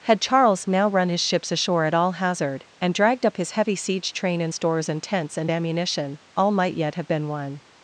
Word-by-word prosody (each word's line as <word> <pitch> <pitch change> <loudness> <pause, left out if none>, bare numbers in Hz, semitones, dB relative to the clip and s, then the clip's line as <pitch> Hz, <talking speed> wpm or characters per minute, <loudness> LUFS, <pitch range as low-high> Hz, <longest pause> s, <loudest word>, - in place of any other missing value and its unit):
Had 225 -3 +5
Charles 240 -6 +4
now 195 +2 +3
run 185 -3 +2
his 175 0 0
ships 175 +1 +1
ashore 170 -1 +2
at 155 +1 0
all 175 +2 +3
hazard, 170 -7 -3 0.2
and 180 0 0
dragged 230 +5 +3
up 210 -2 +1
his 180 -4 -4
heavy 210 -2 0
siege 190 0 -3
train 175 -3 -1
and 165 -1 -3
stores 165 -1 -1
and 155 -1 -3
tents 170 -3 -4
and 165 +1 -2
ammunition, 165 -3 -2 0.2
all 195 +2 +3
might 185 -3 +1
yet 155 -2 -3
have 170 -4 -7
been 155 -3 -2
won. 145 -1 -7
175 Hz, 220 wpm, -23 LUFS, 160-190 Hz, 0.2 s, Had